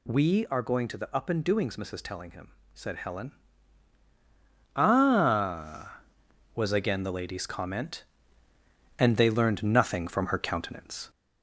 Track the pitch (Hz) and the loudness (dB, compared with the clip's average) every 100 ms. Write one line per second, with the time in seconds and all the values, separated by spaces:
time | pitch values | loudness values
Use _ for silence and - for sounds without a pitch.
0 | - 123 156 202 220 131 117 123 117 104 | -2 2 2 2 0 -4 0 -2 -2 -6
1 | 107 135 - 170 160 220 135 - 104 92 | -4 -4 -2 -2 0 0 0 -6 -10 -10
2 | - 92 87 90 85 _ _ - 107 87 | -10 -10 -12 -16 -20 _ _ -10 -8 -6
3 | 98 90 127 _ _ _ _ _ _ _ | -8 -8 -10 _ _ _ _ _ _ _
4 | _ _ _ _ _ _ _ - 165 254 | _ _ _ _ _ _ _ 0 4 6
5 | 277 233 147 107 98 85 78 78 - - | 6 6 4 4 0 -4 -10 -14 -16 -18
6 | _ _ _ _ _ - 104 104 101 98 | _ _ _ _ _ -4 0 0 0 -2
7 | 95 92 90 92 - - 92 98 160 - | -2 -4 -6 -8 -8 -6 -4 -6 -8 -12
8 | - _ _ _ _ _ _ _ _ - | -18 _ _ _ _ _ _ _ _ 2
9 | 123 110 117 110 113 101 104 120 110 90 | 4 6 4 6 2 2 4 4 4 -2
10 | 85 - 92 90 - 90 - - - - | -2 -2 0 -2 -2 -4 -6 -14 -14 -14
11 | - _ _ _ | -14 _ _ _